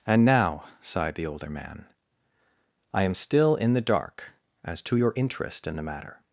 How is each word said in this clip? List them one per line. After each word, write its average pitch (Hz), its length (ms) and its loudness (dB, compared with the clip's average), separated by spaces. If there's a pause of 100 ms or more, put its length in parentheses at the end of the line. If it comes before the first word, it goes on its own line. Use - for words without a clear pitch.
"And 113 200 6
now," 104 400 4 (160)
sighed 80 340 -4
the 80 120 -4
older 76 220 -8
man, - 360 -12 (1080)
"I 98 100 2
am 92 120 2
still 151 420 2
in 117 180 2
the 123 80 2
dark - 520 -2 (300)
as 85 200 -8
to - 140 -2
your 120 220 2
interest - 520 -6
in 80 80 -6
the 78 60 -8
matter." 73 380 -10 (120)